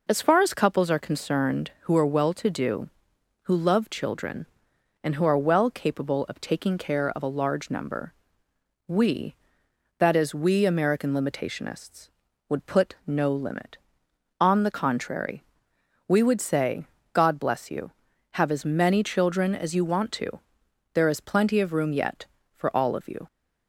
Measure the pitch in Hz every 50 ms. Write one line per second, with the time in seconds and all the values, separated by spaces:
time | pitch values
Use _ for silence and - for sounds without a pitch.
0 | _ - 214 - - - 320 359 403 349 - - 214 196 - 190 180 165 160 156
1 | - - 151 - - - 147 139 135 135 135 143 156 - - _ _ - 170 160
2 | 156 143 147 151 147 160 170 - - 214 165 - 127 123 107 78 - - _ _
3 | _ _ _ _ _ _ _ _ _ - 180 175 165 175 185 220 220 - - -
4 | - - 107 - - - - - - _ _ _ _ _ _ _ _ _ _ _
5 | - 151 151 143 175 160 147 143 139 160 165 185 226 247 _ - - 156 147 -
6 | 147 143 139 139 - - 143 _ - - 165 160 - 196 185 175 - - 147 143
7 | 143 139 - 127 139 135 139 143 139 139 143 147 147 - 123 - - - - -
8 | - - _ _ _ _ _ _ _ _ _ _ _ _ _ _ _ - 165 196
9 | 240 202 139 - 62 - - _ _ _ _ _ _ _ _ _ _ _ _ _
10 | 175 170 165 160 156 147 - 147 151 180 190 202 202 190 170 165 151 147 147 147
11 | - 143 139 139 135 139 - - - 82 - - - - - - - - _ -
12 | - _ _ _ _ _ _ _ _ _ 147 139 _ - - 185 190 _ - _
13 | _ - 143 147 147 143 139 139 135 - - - - - - _ _ _ _ _
14 | _ _ _ _ _ _ _ _ 170 185 196 208 208 208 - - - 139 123 120
15 | - - - - - - - 151 _ _ _ _ _ _ _ _ _ _ _ _
16 | _ - 175 214 233 247 254 208 - - - 143 131 123 - - 160 _ _ _
17 | _ _ _ 170 165 165 156 147 - 135 117 - - - - 67 - - _ _
18 | _ _ _ _ _ _ - - 170 147 156 139 - 151 151 165 175 180 196 208
19 | 208 - - 190 180 175 175 190 185 185 196 - - 160 165 180 180 165 170 185
20 | 220 226 - - - - - - _ _ _ _ _ _ _ _ _ _ _ 165
21 | 165 156 151 - _ - - 202 214 208 214 208 196 175 160 160 156 156 147 139
22 | - - - _ - _ _ _ _ _ _ _ - - - - 131 123 - 90
23 | - - - - - - _ _ _ _ _ _ _